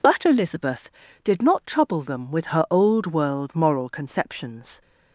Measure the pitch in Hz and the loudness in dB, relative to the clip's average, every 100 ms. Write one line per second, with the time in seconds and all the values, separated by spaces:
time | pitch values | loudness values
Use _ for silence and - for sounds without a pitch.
0 | 269 381 349 254 180 165 135 123 - _ | 4 4 2 2 0 -4 -6 -6 -12 _
1 | - _ - 185 262 381 - - 302 165 | -20 _ -2 2 2 2 0 0 0 -2
2 | 135 131 127 160 - 160 - 180 208 220 | -4 -8 -4 -4 0 0 2 4 4 2
3 | 196 160 143 139 139 160 160 139 127 - | 0 -2 -2 -2 -4 2 2 2 -4 -10
4 | 139 - - - 123 113 - - _ _ | -6 -6 -6 -8 -12 -14 -16 -16 _ _
5 | _ | _